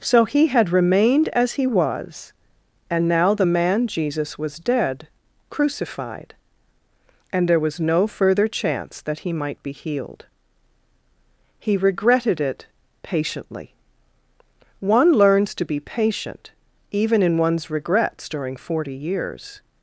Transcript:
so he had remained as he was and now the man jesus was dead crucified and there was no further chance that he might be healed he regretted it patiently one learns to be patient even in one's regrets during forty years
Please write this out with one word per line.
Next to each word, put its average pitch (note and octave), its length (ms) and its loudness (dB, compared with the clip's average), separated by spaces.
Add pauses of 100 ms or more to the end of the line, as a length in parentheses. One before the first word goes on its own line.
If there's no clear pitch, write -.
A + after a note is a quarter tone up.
so A#3 220 4
he D4 220 2
had A#3 240 2
remained G3 580 4
as A#3+ 240 0
he C4 140 0
was D#3 680 -2 (560)
and E3+ 180 0
now E3+ 280 2
the G3 100 0
man F3+ 420 0
jesus D3+ 540 -4
was D3+ 180 -6
dead E3 520 -2 (400)
crucified - 840 -6 (960)
and F3+ 160 0
there E3+ 120 4
was D#3 200 -2
no E3 280 2
further F#3+ 400 2
chance C#3 540 -4
that D3+ 180 -6
he E3+ 140 -4
might D3 280 -6
be C#3 120 -8
healed C#3+ 520 -8 (1300)
he G#3 160 0
regretted G3 640 2
it C#3 280 -4 (360)
patiently B2 720 -6 (1040)
one A#3 320 4
learns G3+ 440 4
to E3+ 100 -4
be D3 160 -4
patient - 720 -4 (380)
even G#3+ 300 2
in E3+ 160 2
one's E3 320 0
regrets E3+ 600 -2
during C3 260 -6
forty D3 400 -6
years C#3 680 -8 (220)